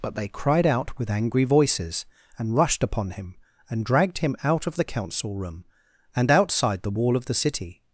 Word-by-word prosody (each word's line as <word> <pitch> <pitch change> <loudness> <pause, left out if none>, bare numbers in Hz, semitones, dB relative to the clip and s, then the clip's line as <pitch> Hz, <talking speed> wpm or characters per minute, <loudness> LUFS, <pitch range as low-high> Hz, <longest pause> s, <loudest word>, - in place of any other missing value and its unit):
But - - -7
they 105 -1 -4
cried 145 - +1
out 135 -5 0
with 120 -4 -4
angry 115 +5 +1
voices, 130 - +2 0.3
and 115 -1 -3
rushed 165 0 +3
upon 105 -5 -3
him, 95 -1 -12 0.3
and 110 -1 -4
dragged 175 - +2
him 145 -5 -1
out 155 +2 +1
of 175 - -4
the 170 - +1
council 105 - -5
room, 90 -3 -9 0.5
and 125 +2 +3
outside 145 - +4
the 100 +1 -5
wall 120 +2 +2
of 125 0 -4
the 125 - -3
city. 95 - -2
120 Hz, 195 wpm, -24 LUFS, 100-145 Hz, 0.5 s, outside